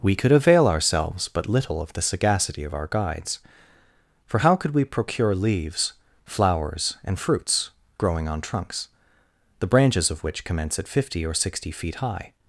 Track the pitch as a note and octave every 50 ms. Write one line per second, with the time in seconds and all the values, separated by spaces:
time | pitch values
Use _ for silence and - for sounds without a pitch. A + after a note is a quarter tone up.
0 | - G2 G2 - - B2 C#3+ D3 C#3 E3+ F3 F3 D3+ G#2+ D#2+ D#2 - - - D#2+
1 | D#2 - - F#2 - - _ E2+ E2 - G#2+ C3 C3+ - D#2+ D#2 D#2+ - - F2
2 | E2+ - - F#2 - G#2 G#2 F#2+ - - D2 - D2 D2 C#2+ D2 D#2 - - G#2+
3 | G2+ E2+ D#2 - - - - - _ - - - - _ _ _ _ _ _ _
4 | _ _ _ _ _ _ - A2 B2 E3 F#3 F#3 - D#3 D3 D3 C#3 - - -
5 | G#2+ - - - A2+ G#2 G2 F#2 G2+ A2+ G#2+ F2+ D#2 D2+ - - - - - _
6 | _ _ _ _ _ - - - G#2 F#2 F2 D#2+ D#2 - D2+ D#2+ - - - -
7 | - G2 F#2+ - - - D#3 - - - - - - - _ _ _ _ _ -
8 | G#2+ F#2 E2 D#2+ D#2+ D#2 D#2 D#2 - - - G2 E2+ - - - - _ _ _
9 | _ _ _ _ _ _ _ _ _ _ _ _ - F#2 B2 B2+ C#3 C3 - F#2
10 | E2 - F#2 D#2 - D#2 - - - - F2+ D#2+ D#2 D#2 - - E2+ - - C#3
11 | C3 - - E2+ D#2+ D#2+ D#2+ - - F#2+ - - - - D#2 - - E2+ E2 -
12 | C3 B2 G2+ F#2 - - _ _ _